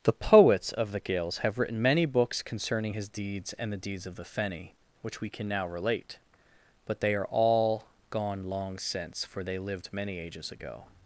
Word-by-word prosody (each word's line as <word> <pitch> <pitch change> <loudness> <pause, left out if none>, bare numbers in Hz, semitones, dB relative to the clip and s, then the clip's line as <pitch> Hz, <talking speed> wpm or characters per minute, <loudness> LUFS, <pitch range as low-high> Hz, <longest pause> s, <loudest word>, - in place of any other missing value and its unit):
The - - +5
poets 195 - +8
of 110 -3 -2
the 100 - -3
Gaels 90 -2 -2
have 110 0 -1
written 115 -2 -1
many 145 +7 +5
books 125 -4 +2
concerning 110 -1 -3
his 105 -2 -6
deeds 100 -3 -7
and 115 -3 -4
the - - -4
deeds 95 -1 -8
of 90 -1 -11
the 85 - -11
Feni, 95 -2 -5 0.3
which - - -8
we 110 - -5
can 105 0 -8
now 100 -3 -2
relate; 85 0 -3 0.7
but - - -4
they 105 0 +2
are 100 -2 -1
all 110 -1 +3 0.2
gone 100 -3 -3
long 95 0 -6
since, - - -4
for 95 - -9
they 95 +1 -5
lived 95 -1 -7
many 100 -2 -5
ages 85 -1 -9
ago. - - -13
100 Hz, 195 wpm, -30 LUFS, 95-110 Hz, 0.7 s, poets